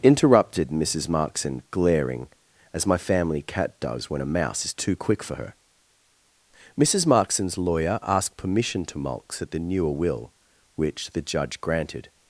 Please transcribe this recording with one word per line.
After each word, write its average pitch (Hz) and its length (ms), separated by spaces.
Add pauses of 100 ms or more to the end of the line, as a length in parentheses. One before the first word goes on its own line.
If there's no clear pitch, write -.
interrupted 123 680
Missus 78 360
Markson, 76 540 (100)
glaring, 71 560 (460)
as 85 140
my 92 100
family 85 440
cat - 380
does 62 300
when 73 120
a 67 60
mouse 73 380
is - 100
too 95 220
quick - 260
for - 140
her. - 200 (1200)
Missus 165 300
Markson's 101 520
lawyer 87 440
asked 95 340
permission 98 500
to - 140
mulks - 420
at - 100
the 80 80
newer 85 320
will, 71 400 (440)
which - 360
the 78 100
judge 73 400
granted. 80 500 (200)